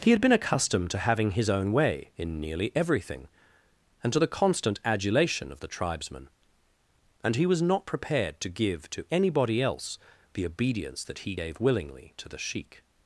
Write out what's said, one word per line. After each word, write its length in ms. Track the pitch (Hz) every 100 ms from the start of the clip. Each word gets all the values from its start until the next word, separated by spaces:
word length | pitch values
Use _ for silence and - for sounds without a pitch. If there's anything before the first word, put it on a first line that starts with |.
He 80 | 220
had 100 | 233
been 100 | 254
accustomed 580 | 240 - 127 - 98 87
to 60 | 98
having 340 | 117 113 107
his 180 | 95 107
own 220 | 98 95
way 400 | 113 147 76 - -
in 220 | 85 80
nearly 300 | 78 82 101
everything, 520 | - 170 131 - 65 67 _ _ _ _ _ _ _
and 80 | 127
to 60 | 151
the 100 | 160
constant 520 | - 196 175 113 101
adulation 680 | 113 107 101 120 170 - 69
of 80 | 69
the 80 | -
tribesmen, 640 | - 90 80 - 65 67 _ _ _ _ _ _ _ _ _
and 140 | 110 113
he 100 | 180
was 160 | 175
not 240 | 170 190 -
prepared 540 | 147 - 147 87 76
to 80 | 95
give 420 | 87 107 85 -
to 120 | - -
anybody 500 | 170 190 147 120 113
else 360 | 131 65 - - - - _
the 120 | - 87
obedience 580 | 82 127 113 71 64
that 160 | - -
he 160 | -
gave 280 | 90 82 80
willingly 520 | 123 113 73 67 - -
to 100 | -
the 80 | -
Sheik. 460 | - 101 - - _ _